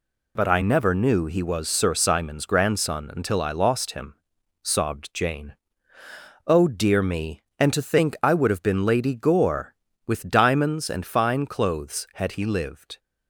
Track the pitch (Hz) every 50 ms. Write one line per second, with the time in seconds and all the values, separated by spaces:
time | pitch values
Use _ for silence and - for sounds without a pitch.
0 | _ _ _ _ _ _ _ - 101 87 90 90 92 98 131 160 104 95 90 92
1 | 113 139 120 90 80 78 80 92 90 82 87 82 78 - - - - 92 78 -
2 | - 98 82 85 85 76 76 76 - - 104 90 95 107 107 101 - - 78 76
3 | 76 69 - 90 90 - 110 92 78 76 76 82 95 117 127 - - - - 71
4 | 69 73 - _ _ _ _ _ _ _ _ _ _ - - - 80 76 73 71
5 | 73 - _ - 92 85 78 73 73 73 - _ _ _ _ _ _ _ _ -
6 | - - - - - - _ _ _ - 160 175 175 165 113 87 107 104 101 101
7 | 98 92 87 80 78 80 73 _ _ _ _ _ 143 143 - 151 139 - - 156
8 | 160 151 - - - 135 165 170 135 110 101 92 - 104 95 95 98 107 117 123
9 | 120 135 131 113 - 147 170 185 135 87 73 69 - - _ _ _ _ _ _
10 | _ - 113 - - 90 - 113 117 123 131 147 147 151 156 156 - - - 90
11 | 87 - - 120 113 117 123 139 143 - - - 110 95 82 76 71 71 - -
12 | - _ _ - 98 92 - - 101 113 104 92 76 67 71 _ _ _ - _
13 | _ _ _ _ _